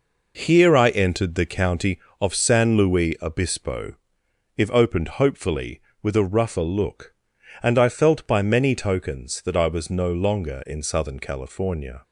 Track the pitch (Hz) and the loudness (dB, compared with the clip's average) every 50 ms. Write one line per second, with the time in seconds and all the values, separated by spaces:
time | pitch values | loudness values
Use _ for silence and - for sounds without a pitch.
0 | _ _ _ _ _ _ _ - - - 165 170 180 175 156 127 120 120 - 101 | _ _ _ _ _ _ _ -10 0 4 6 6 8 8 6 6 4 4 4 2
1 | 95 90 87 - 101 87 82 92 87 - - - 95 90 87 82 - 98 87 _ | 0 0 0 -2 -4 -4 -2 -2 -4 -4 -2 -2 0 0 0 0 -2 -2 -2 _
2 | _ _ _ _ 104 95 - - - - 120 113 113 113 113 107 101 92 90 90 | _ _ _ _ -4 -2 -2 -2 2 4 4 4 4 4 4 4 4 4 4 2
3 | 87 82 80 - - 82 - - 90 - - - _ - 64 57 52 50 - _ | 2 0 -2 -4 -6 -8 -4 -4 -4 -4 -4 -8 _ -8 -8 -8 -10 -12 -14 _
4 | _ _ _ _ _ _ _ _ _ _ _ - 107 104 - 123 120 113 - 90 | _ _ _ _ _ _ _ _ _ _ _ -2 -2 2 4 2 2 4 2 -4
5 | 80 73 - - 135 143 - - - 95 80 67 64 60 - _ _ _ _ _ | -4 -4 -2 0 0 0 0 -2 -4 -4 -4 -4 -6 -10 -14 _ _ _ _ _
6 | - 107 98 110 101 90 98 113 113 110 - 92 82 82 95 104 98 - - _ | -6 0 0 0 0 2 0 -2 -2 0 -2 -4 -4 -2 -2 -2 -4 -4 -6 _
7 | - - _ _ _ _ _ _ _ - - - - 120 120 127 123 123 - - | -20 -20 _ _ _ _ _ _ _ -20 -16 -4 -2 2 4 4 2 2 2 2
8 | 151 156 156 - - - 120 104 98 104 113 123 135 139 120 - - 101 95 92 | 2 2 2 0 -2 0 0 0 2 2 2 2 2 2 0 0 -2 -2 -2 -2
9 | - - 69 65 62 - - - _ 92 85 87 85 82 80 85 78 - 90 90 | -4 -6 -10 -10 -10 -12 -12 -8 _ -2 0 0 0 0 -2 -4 -6 -4 -4 -2
10 | 90 87 87 87 95 101 104 104 87 73 67 65 - - 71 78 - - - 80 | -2 -2 -2 0 0 -2 -2 -2 -4 -6 -8 -10 -10 -10 -10 -8 -8 -4 -4 -4
11 | 78 73 67 65 - - 73 65 65 - - - 95 95 87 78 69 65 62 64 | -4 -4 -8 -12 -10 -10 -8 -8 -10 -12 -8 -4 -4 -4 -2 -4 -8 -10 -14 -16
12 | _ _ | _ _